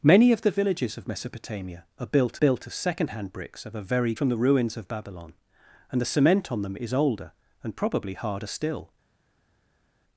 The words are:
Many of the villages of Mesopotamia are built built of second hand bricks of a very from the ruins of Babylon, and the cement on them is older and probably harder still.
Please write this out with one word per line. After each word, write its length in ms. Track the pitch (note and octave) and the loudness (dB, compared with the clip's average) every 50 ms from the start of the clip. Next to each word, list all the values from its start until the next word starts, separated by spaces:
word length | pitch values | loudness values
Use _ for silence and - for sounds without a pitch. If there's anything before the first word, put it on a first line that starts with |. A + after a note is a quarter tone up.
| - | 8
Many 280 | C#3+ F3 G#3+ A#3+ B3 | 8 8 10 8 6
of 100 | A#3 G#3+ | 4 4
the 80 | - G#3+ | 2 0
villages 480 | - G3+ G3+ G3+ F#3 - C3 G#2+ - | 0 2 -2 -2 -2 -2 -4 -6 -6
of 100 | - F#2+ | -8 -8
Mesopotamia 760 | - G#2 - - - - - - - A2 G2+ F#2+ F#2 F2 E2+ - _ _ - | -8 -8 -8 -8 -12 -12 -12 -10 -8 -8 -8 -8 -10 -10 -12 -16 _ _ -12
are 80 | B2 | -8
built 320 | G#2 - C#3+ B2+ A#2 - | 0 2 2 2 2 0
built 300 | - D3+ C#3 C3 A2+ - | 2 2 2 2 0 -4
of 80 | A#2+ - | -12 -12
second 380 | - - F3+ E3 - E3+ - | -4 -4 -4 -2 -2 -4 -4
hand 200 | G2 A2+ G2+ F#2+ | -2 -8 -8 -8
bricks 320 | - F#2+ E2+ - - - - | -8 -10 -10 -10 -12 -16 -14
of 100 | A2+ G#2 | -10 -8
a 80 | A2 | -10
very 320 | G2 F#2 B2+ B2 B2 A#2 A2 | -4 -2 0 0 0 0 0
from 160 | - D3 B2+ | 0 0 0
the 80 | B2 | 2
ruins 400 | A2 A#2+ C3 C#3+ C3+ A#2+ A2+ - A#2 | 2 4 4 4 4 2 0 -2 -6
of 100 | G2 | -8
Babylon, 460 | _ A#2+ G#2+ G#2 G#2+ F#2 F2 E2+ E2+ - _ _ _ _ _ _ - - - _ _ | _ -8 -8 -8 -10 -12 -12 -14 -14 -18 _ _ _ _ _ _ -20 -20 -20 _ _
and 80 | - B2 | -2 -2
the 60 | B2 | -2
cement 440 | - - D#3 C3+ D#3 F#3+ G3+ F#3+ - | 0 4 6 6 6 6 4 2 -2
on 120 | B2+ G#2+ | -4 -4
them 160 | G2+ F#2+ G2 - | -2 -4 -4 -6
is 160 | B2 G#2+ B2 | -6 -2 0
older 380 | C3 D3+ C#3+ A2+ F#2 F2+ E2+ _ _ _ _ _ _ | 0 2 0 0 -2 -8 -16 _ _ _ _ _ _
and 140 | - A2+ - | -10 -10 -6
probably 380 | - G3 A3 - - - F#2+ F#2+ | -4 -4 -2 -2 -4 -4 -6 -8
harder 320 | - - A2 G2+ G2 G#2 | -6 -6 -6 -4 -6 -8
still. 460 | G2+ - - D#3+ D#3 D#3 F2+ E2 _ _ _ _ _ _ _ _ _ _ _ _ _ _ _ _ _ _ _ _ _ _ _ _ _ _ | -10 -6 -4 -4 -4 -4 -6 -10 _ _ _ _ _ _ _ _ _ _ _ _ _ _ _ _ _ _ _ _ _ _ _ _ _ _